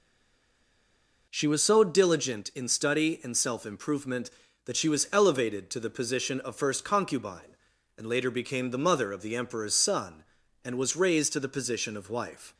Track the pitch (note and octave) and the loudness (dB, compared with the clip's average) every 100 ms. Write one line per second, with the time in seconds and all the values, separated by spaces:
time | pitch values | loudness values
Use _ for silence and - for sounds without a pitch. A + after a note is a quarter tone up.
0 | _ _ _ _ _ _ _ _ _ _ | _ _ _ _ _ _ _ _ _ _
1 | _ _ _ - D3 D3 - A3 G3+ D3+ | _ _ _ -2 0 2 6 6 8 6
2 | F#3 D#3+ C3 A2 - C#3 B2 - C#3+ D3 | 6 4 0 -6 -8 -8 -2 0 2 2
3 | D#3 E3 B2 A#2 C3+ A2+ A2 G#2 - C#3+ | 0 -2 -4 0 0 -2 -6 -8 -2 -2
4 | C3 B2 A#2 - _ _ - B2 D#3+ D3 | -2 -6 -6 -14 _ _ -6 0 2 2
5 | - G3+ G3+ C3 A2+ G2+ F#2 B2+ A2 - | 2 6 6 6 0 -2 -8 -6 -6 -6
6 | A#2+ B2+ - C3 B2+ - C#3+ B2+ - G3+ | -4 -2 -2 -6 -8 -2 -2 -2 0 0
7 | F#3 C3+ G#2 F2 - _ _ _ _ - | 2 -4 -6 -12 -18 _ _ _ _ -14
8 | A2 B2 B2 A#2+ A#2 C3 B2+ B2+ E3 D#3+ | -2 -2 0 -4 -4 -4 -4 0 2 2
9 | G2+ G2 G#2+ A#2 A#2+ A2+ G#2+ - - F3 | 0 -4 -6 -6 -4 -6 -2 2 2 0
10 | F#2+ D#2 _ _ _ _ B2+ B2 C3 D#3 | -4 -16 _ _ _ _ -8 -2 -2 2
11 | F#3 D#3+ C#3+ D3+ C3 C#3 A#2+ A2+ B2+ G#2+ | 2 4 2 -2 -4 -6 -4 -4 -4 -8
12 | F#2 A#2+ G2 C2+ - | -6 -6 -6 -12 -20